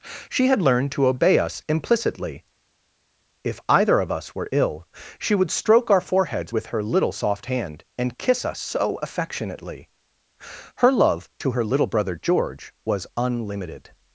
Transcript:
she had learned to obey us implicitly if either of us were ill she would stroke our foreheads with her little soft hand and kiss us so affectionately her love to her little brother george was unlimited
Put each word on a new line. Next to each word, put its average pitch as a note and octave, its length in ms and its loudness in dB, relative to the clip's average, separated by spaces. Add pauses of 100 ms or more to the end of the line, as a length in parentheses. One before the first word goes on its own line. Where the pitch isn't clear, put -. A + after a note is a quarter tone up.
(300)
she B3+ 160 2
had B3+ 160 2
learned C3 300 4
to C#3 120 4
obey C3 320 4
us E2+ 320 0
implicitly G#2+ 760 -2 (1000)
if A#2 260 -6
either D#3+ 320 4
of F2+ 120 -2
us - 240 -6
were F#2 160 -4
ill G2+ 340 -2 (320)
she - 160 -2
would F#3 160 2
stroke A#3 400 2
our F#3+ 100 6
foreheads B2 540 -2
with A2 140 -2
her G#2+ 180 -2
little A#2+ 300 0
soft G#2 320 -2
hand G2 400 -6 (120)
and B2 200 -4
kiss - 260 0
us - 160 -4
so - 420 -4
affectionately F2+ 840 -8 (920)
her B3 120 6
love G#2+ 380 2 (100)
to C#3 120 -2
her A#2 120 0
little B2 240 2
brother F#2+ 300 0
george F2 680 -2
was G2+ 320 -2
unlimited G2+ 760 -4 (240)